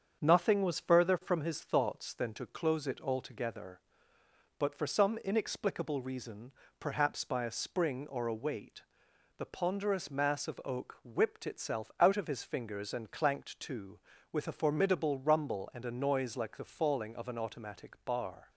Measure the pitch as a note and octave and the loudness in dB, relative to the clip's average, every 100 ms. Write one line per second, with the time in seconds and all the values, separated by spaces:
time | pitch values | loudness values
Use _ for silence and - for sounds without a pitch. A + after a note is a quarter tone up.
0 | _ _ D3 F3 - G3+ F#3+ E3 - E3+ | _ _ 6 6 6 4 2 -2 6 6
1 | F3 F#3 - E3+ E3 D#3 - D3+ A2+ - | 8 2 2 0 0 -6 0 2 2 -4
2 | - - A#2+ G#2+ B2 - D#3+ D#3+ C3+ A#2+ | -12 -4 -4 -4 -10 -2 0 0 -2 -4
3 | C3 C3 - A#2+ A#2 A2 F#2+ F#2 _ _ | -2 -2 -4 -6 -6 -4 -12 -14 _ _
4 | _ _ _ _ _ _ C#3+ - D3 - | _ _ _ _ _ _ -2 0 -2 4
5 | G3+ A3 - A3 - - G3+ - C#3+ C#3+ | 4 2 0 0 -2 -4 -4 -2 -2 -2
6 | B2+ C3 A#2+ G#2 A#2+ _ - _ D3+ A2+ | -2 -6 -8 -12 -14 _ -20 _ -4 2
7 | D3 - - B2+ A#2+ - - F3+ E3 B2+ | 0 0 -4 -2 -2 -4 -4 0 0 0
8 | D3 C3+ A#2 A2 C#3 A#2 A2 - _ _ | -6 -4 -2 -2 -2 -4 -8 -20 _ _
9 | _ _ _ _ - - F3 G3+ G3+ G3 | _ _ _ _ -10 -2 -2 0 0 -2
10 | - C3+ C#3+ C#3+ - C3+ - B2+ - - | -2 0 2 0 -4 -6 -4 -6 -6 -16
11 | A#2+ A2+ G#3+ - - - - A#2 A2 - | -8 2 2 2 -8 -8 -4 -4 -6 6
12 | F#3 G3+ D#3+ C3 - C#3 A2+ G2+ G2+ B2 | 6 6 -2 -6 -4 -4 -4 -6 -4 -6
13 | A2+ - D3 C#3 - - - B2 G2 G#2 | -8 0 0 0 -8 -14 -8 -8 -8 -16
14 | _ - _ D#3 E3 - D3+ D3+ F#3 E3 | _ -20 _ -4 -4 0 0 4 2 4
15 | D3+ C#3 C3+ D#3 C#3+ G2+ F#2+ B2 A#2+ A#2+ | 2 2 4 4 4 -4 -4 -6 -6 0
16 | C#3 C3+ B2+ A#2+ A2 - A#2+ - D#3 C3+ | 2 2 0 -2 -4 -6 -14 -2 0 0
17 | G#2+ A2+ A#2 A#2 A2+ - G#2+ G2+ - - | -4 -6 -6 -4 -4 -6 -10 -10 -16 -10
18 | - B2 G2+ - - | -4 -2 -4 -10 -20